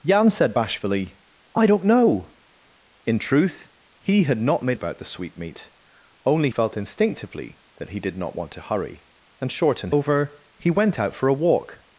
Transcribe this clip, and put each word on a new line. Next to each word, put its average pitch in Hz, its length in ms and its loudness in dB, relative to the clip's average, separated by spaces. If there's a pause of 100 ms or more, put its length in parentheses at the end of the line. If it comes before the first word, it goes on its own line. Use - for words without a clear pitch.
Jan 202 260 4
said 127 260 2
bashfully, 98 640 -2 (380)
"I 220 120 4
don't 196 160 4
know." 202 480 2 (760)
In 113 140 0
truth, 156 480 0 (320)
he 196 240 2
had 131 160 0
not 135 240 0
made 123 160 -2
about 85 260 -6
the - 60 -12
sweetmeat, - 680 -8 (540)
only 147 260 2
felt 113 280 -2
instinctively 101 840 -6 (160)
that - 140 -12
he 101 100 -8
did 92 160 -6
not 90 180 -8
want 82 180 -8
to - 100 -14
hurry, - 460 -6 (320)
and 127 120 -4
shorten 127 400 0
over, 143 500 -2 (160)
he - 140 0
went 202 300 0
out 101 140 -2
for 131 140 -2
a 139 60 4
walk. 147 460 0 (180)